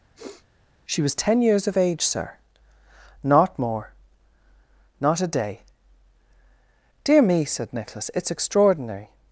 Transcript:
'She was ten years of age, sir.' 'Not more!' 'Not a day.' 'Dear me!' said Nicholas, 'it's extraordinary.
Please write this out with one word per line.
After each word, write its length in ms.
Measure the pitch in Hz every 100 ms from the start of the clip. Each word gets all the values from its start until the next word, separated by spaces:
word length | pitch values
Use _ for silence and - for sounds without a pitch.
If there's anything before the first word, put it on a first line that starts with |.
| _ _ - - _ _ _ _ -
'She 140 | -
was 120 | 143
ten 280 | - - 240
years 260 | 233 202 202
of 100 | 190
age, 240 | 180 165
sir.' 360 | - - 82 - _ _ _ _ _ - - -
'Not 340 | 139 147 185 -
more!' 340 | 120 110 104 - _ _ _ _ _ _ _ _ _ _
'Not 200 | 143 165
a 60 | 180
day.' 360 | 143 104 - _ _ _ _ _ _ _ _ _ _ _ _ _ _
'Dear 160 | - 302
me!' 240 | 214 170
said 280 | 143 - 113
Nicholas, 380 | 120 104 107 -
'it's 160 | - -
extraordinary. 800 | 165 - 208 202 165 117 101 101 _ _